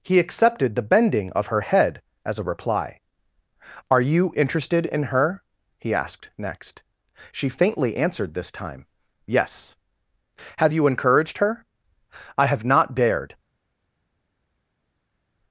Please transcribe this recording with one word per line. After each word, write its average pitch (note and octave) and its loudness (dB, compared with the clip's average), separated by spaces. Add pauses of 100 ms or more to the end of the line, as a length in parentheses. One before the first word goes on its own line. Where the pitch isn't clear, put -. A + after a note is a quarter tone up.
He F#3 2
accepted F3 2
the G#2+ -2
bending C#3 4
of G#2 -2
her G#2+ 0
head G#2 2 (220)
as A2 -4
a F#2 -4
reply. F#2+ -4 (880)
"Are B2+ 2
you E3 0
interested D#3+ 0
in D3 -4
her?" D3+ 0 (360)
he A2 -4
asked - -6
next. - -12 (520)
She C3+ -4
faintly C#3 0
answered A2+ -4
this F2+ -8
time. C#2 -12 (400)
"Yes." - -2 (840)
"Have D#3 4
you D3+ 2
encouraged C3+ 2
her?" A3 -2 (720)
"I C#3 2
have B2 -2
not C3+ 2
dared G2+ 0 (2250)